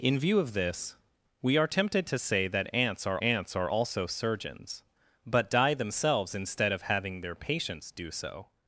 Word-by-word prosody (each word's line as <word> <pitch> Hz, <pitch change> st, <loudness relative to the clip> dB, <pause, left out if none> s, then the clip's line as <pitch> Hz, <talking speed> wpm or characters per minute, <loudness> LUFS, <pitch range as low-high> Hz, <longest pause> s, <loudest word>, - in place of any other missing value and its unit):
In 130 Hz, +2 st, +4 dB
view 185 Hz, +10 st, +4 dB
of 135 Hz, -, -2 dB
this 90 Hz, -3 st, -2 dB, 0.5 s
we 130 Hz, +4 st, +4 dB
are 155 Hz, 0 st, +5 dB
tempted 190 Hz, +3 st, +1 dB
to 135 Hz, -, -1 dB
say 95 Hz, -5 st, +1 dB
that 95 Hz, +1 st, -2 dB
ants 120 Hz, -4 st, +2 dB
are 95 Hz, -2 st, -1 dB
ants 115 Hz, -5 st, +1 dB
are 90 Hz, -2 st, -1 dB
also 105 Hz, -4 st, -1 dB
surgeons, 110 Hz, +2 st, -5 dB, 0.4 s
but 120 Hz, 0 st, +1 dB
die 135 Hz, +4 st, +5 dB
themselves 120 Hz, -, 0 dB
instead 100 Hz, +1 st, 0 dB
of 95 Hz, -2 st, -1 dB
having 100 Hz, -3 st, -2 dB
their 85 Hz, -1 st, -7 dB
patients 100 Hz, -, -4 dB
do 85 Hz, -2 st, -10 dB
so! -, -, -8 dB
110 Hz, 180 wpm, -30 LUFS, 95-135 Hz, 0.5 s, are